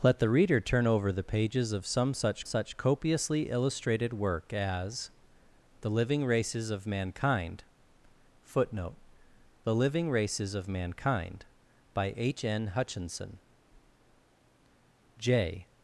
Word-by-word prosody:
Let 125 -1 +7
the 115 - +3
reader 145 - +6
turn 120 +1 +3
over 105 -3 +4
the 95 0 -3
pages 110 +2 0
of 100 -2 -3
some 130 +2 +1
such 105 -4 -1
such - - -3
copiously 155 +2 +1
illustrated 120 -2 0
work 100 -7 -2
as 100 +3 -3 0.7
The 110 - -3
Living 120 +7 +2
Races 115 -2 +1
of 100 -2 -5
Mankind, 100 0 -1 0.8
Footnote: - - -2 0.7
The 110 - +2
Living 140 +8 +2
Races 105 -5 0
of 100 -1 -5
Mankind, 95 - -3 0.5
by 95 -1 -1
H 125 +4 -2
N 110 -1 -1
Hutchinson, 95 -9 -5 1.8
J. 110 -6 +1
110 Hz, 115 wpm, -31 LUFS, 100-125 Hz, 1.8 s, Let